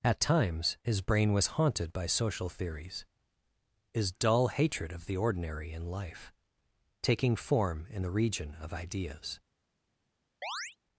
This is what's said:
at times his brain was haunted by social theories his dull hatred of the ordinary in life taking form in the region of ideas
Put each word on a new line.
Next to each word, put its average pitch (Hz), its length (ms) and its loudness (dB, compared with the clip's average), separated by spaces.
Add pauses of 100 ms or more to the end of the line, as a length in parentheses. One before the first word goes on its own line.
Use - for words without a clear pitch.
at 120 160 4
times 95 640 2
his 107 180 2
brain 107 300 4
was 101 160 4 (100)
haunted 131 360 2
by 92 140 -4
social 98 420 0
theories - 560 -8 (880)
his 101 180 0
dull 117 360 4
hatred 113 440 -2
of 85 140 -12
the 95 120 -2
ordinary 85 540 -2
in 82 140 -8
life 87 460 -8 (720)
taking 120 340 2
form 90 540 0
in 101 140 -4
the 92 100 -2
region 95 500 0
of 80 120 -8
ideas 87 680 -8 (1600)